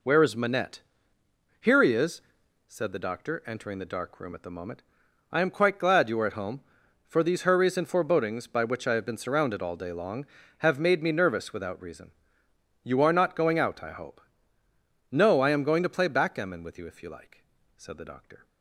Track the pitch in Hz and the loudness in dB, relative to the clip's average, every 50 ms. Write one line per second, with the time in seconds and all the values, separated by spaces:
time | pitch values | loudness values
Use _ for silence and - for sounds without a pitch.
0 | _ 127 143 156 156 127 104 117 - 117 127 127 98 - - - _ _ _ _ | _ 4 6 6 6 4 2 -4 -4 -2 -2 -2 -4 -4 -10 -20 _ _ _ _
1 | _ _ _ _ _ _ _ _ _ _ _ _ - 214 262 - 247 151 113 113 | _ _ _ _ _ _ _ _ _ _ _ _ 2 4 6 6 6 4 4 2
2 | 147 170 - - _ _ _ _ _ _ _ _ _ _ - - 113 101 92 95 | 0 -2 -4 -12 _ _ _ _ _ _ _ _ _ _ -8 -6 -6 -6 -4 -6
3 | 92 92 90 - _ 147 160 - _ 120 113 107 - 107 98 95 92 85 98 92 | -6 -6 -6 -6 _ -8 -8 -8 _ -10 -12 -10 -8 -10 -8 -8 -8 -6 -6 -6
4 | 87 - - - 92 90 87 80 - 92 87 87 87 107 127 - _ _ _ _ | -6 -8 -12 -16 -14 -14 -14 -14 -14 -14 -12 -12 -12 -12 -14 -14 _ _ _ _
5 | _ _ _ _ _ _ - 160 185 185 - - 202 202 196 - 175 180 190 175 | _ _ _ _ _ _ -4 -2 -2 -2 0 2 2 2 2 0 2 4 4 4
6 | 131 110 113 113 110 101 - 110 98 101 127 143 _ _ _ _ _ _ _ _ | 4 2 0 -2 -2 -2 -2 -4 -8 -8 -8 -10 _ _ _ _ _ _ _ _
7 | _ _ - 160 160 165 180 170 - 185 185 180 185 180 180 180 170 - - 180 | _ _ -2 0 2 2 -2 0 2 2 4 4 4 2 2 -2 -4 0 0 0
8 | 165 147 180 156 113 104 110 120 - - - 120 117 113 127 120 - 135 117 113 | 2 4 2 2 2 0 -6 -8 -10 -4 -2 -2 0 0 -2 -2 0 0 0 0
9 | 95 120 113 104 - 123 135 151 156 127 104 90 92 87 87 82 92 87 85 85 | -2 -4 -8 -8 -6 -2 0 0 0 0 -2 -4 -6 -6 -6 -6 -8 -8 -6 -8
10 | 85 92 104 131 143 _ - - - _ _ _ - 160 147 135 160 180 180 160 | -8 -8 -8 -10 -10 _ -20 -20 -20 _ _ _ 2 2 2 2 2 2 2 2
11 | 151 165 156 160 180 165 113 95 - - - 104 95 90 82 80 90 87 80 - | 0 -2 0 2 2 2 0 -2 -6 -8 -10 -8 -8 -8 -8 -10 -12 -16 -14 -16
12 | 87 - _ _ _ _ _ _ _ _ _ _ _ _ _ _ _ 123 127 131 | -20 -20 _ _ _ _ _ _ _ _ _ _ _ _ _ _ _ 0 2 4
13 | 147 156 170 180 185 185 - - 160 165 165 165 139 104 82 - - 78 76 - | 4 4 4 4 2 0 0 0 0 0 2 2 0 -2 -4 -8 -14 -14 -12 -12
14 | 82 69 _ - _ _ _ _ _ _ _ _ _ _ _ _ _ _ _ _ | -14 -16 _ -20 _ _ _ _ _ _ _ _ _ _ _ _ _ _ _ _
15 | _ _ 127 143 202 220 180 135 131 143 151 147 139 143 156 170 180 170 - - | _ _ 2 4 4 6 6 4 4 2 2 2 2 0 0 0 0 -2 -2 -2
16 | 180 165 123 135 156 - - - 107 95 90 85 82 82 - - 85 82 - - | -2 0 2 0 0 0 -2 -6 -8 -8 -8 -10 -12 -12 -12 -12 -14 -14 -14 -14
17 | - 85 76 - - _ _ _ _ _ _ _ _ _ _ _ - - 82 - | -14 -14 -14 -14 -18 _ _ _ _ _ _ _ _ _ _ _ -16 -16 -14 -14
18 | 85 78 71 67 _ _ - _ _ _ _ _ | -14 -14 -16 -18 _ _ -20 _ _ _ _ _